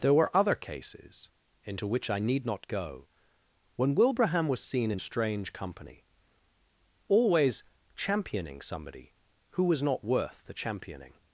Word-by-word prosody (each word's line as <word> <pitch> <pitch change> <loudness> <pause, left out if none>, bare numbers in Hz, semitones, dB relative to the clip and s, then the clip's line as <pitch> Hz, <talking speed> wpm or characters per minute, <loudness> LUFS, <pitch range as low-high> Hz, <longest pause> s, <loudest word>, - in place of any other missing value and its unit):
There 135 +2 +6
were 160 +3 +4
other 200 +1 +6
cases - - -10 0.3
into 100 -1 -6
which 120 +3 -1
I 100 -1 0
need 125 +6 +1
not 105 -5 -4
go 65 0 -6 0.7
when 135 +3 +2
Wilbraham 220 - +4
was 130 -4 0
seen 120 -4 0
in 105 -3 -2
strange 105 0 -2
company, 90 -3 -11 1.0
always 175 - +5 0.3
championing 105 - -2
somebody 70 -5 -9 0.4
who 185 - +1
was 170 -6 +3
not 140 -6 0
worth 125 +3 -1
the - - -11
championing. 65 -2 -7
125 Hz, 140 wpm, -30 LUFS, 100-165 Hz, 1.0 s, There